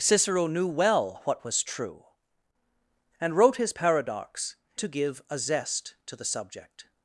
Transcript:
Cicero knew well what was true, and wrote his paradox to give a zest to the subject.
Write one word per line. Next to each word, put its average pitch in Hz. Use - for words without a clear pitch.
Cicero 190
knew 165
well 160
what -
was 113
true, 90
and 170
wrote 240
his 233
paradox 139
to -
give 143
a 147
zest -
to -
the -
subject. -